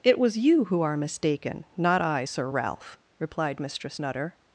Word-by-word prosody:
"It 255 Hz, 0 st, +7 dB
was 240 Hz, -3 st, +3 dB
you 295 Hz, +3 st, +6 dB
who 180 Hz, -4 st, +1 dB
are 150 Hz, -2 st, 0 dB
mistaken, 150 Hz, +1 st, -2 dB
not 175 Hz, +1 st, +4 dB
I, 150 Hz, -6 st, 0 dB
Sir 130 Hz, -1 st, -4 dB
Ralph," 135 Hz, 0 st, -4 dB, 0.2 s
replied 155 Hz, -2 st, -3 dB
Mistress 145 Hz, +1 st, -7 dB
Nutter. 140 Hz, +3 st, -5 dB
155 Hz, 170 wpm, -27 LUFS, 145-180 Hz, 0.2 s, It